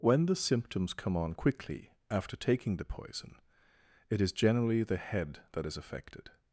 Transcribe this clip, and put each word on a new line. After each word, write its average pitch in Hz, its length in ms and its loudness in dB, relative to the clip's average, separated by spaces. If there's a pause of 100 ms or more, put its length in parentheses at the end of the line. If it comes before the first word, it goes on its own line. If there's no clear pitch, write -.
When 139 240 6
the 185 100 2
symptoms 117 600 0
come 92 200 -2
on 82 200 0
quickly - 560 -2 (200)
after - 280 -4
taking 123 400 0
the - 80 -8
poison, - 520 -12 (720)
it 104 120 0
is 95 100 4
generally 113 520 4
the 104 120 0
head 85 460 -4 (100)
that 78 140 -4
is 76 100 -6
affected. - 560 -14 (220)